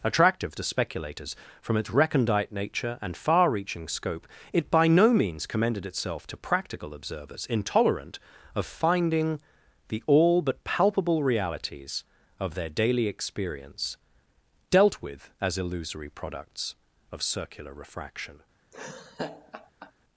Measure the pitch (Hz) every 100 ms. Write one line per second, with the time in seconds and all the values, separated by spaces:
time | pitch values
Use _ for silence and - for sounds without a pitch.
0 | 113 - 175 - 90 - 85 - 120 -
1 | 76 76 73 - - - - 107 104 127
2 | 156 143 120 104 101 101 104 - 120 120
3 | 98 87 - 170 170 107 98 87 82 -
4 | 98 82 - - - 170 - 160 165 165
5 | 220 226 101 78 - 110 117 107 90 -
6 | 98 80 - - - 185 185 - 80 76
7 | - 78 73 - - 113 101 214 240 85
8 | 71 - - - - 107 95 - 160 180
9 | 170 160 160 156 _ _ _ _ _ 110
10 | - 147 170 175 139 - - - 196 202
11 | 175 165 139 113 92 78 - 73 69 -
12 | - _ _ _ 92 82 82 82 113 123
13 | 107 - - - 92 71 69 - - -
14 | _ _ _ _ _ _ _ 180 202 -
15 | 73 71 - _ 95 87 90 87 80 80
16 | 73 - 78 71 - - - - _ _
17 | _ 78 - 101 82 - 73 71 73 -
18 | 73 - - 73 _ _ _ - - -
19 | - - 147 - - - - _ - _
20 | _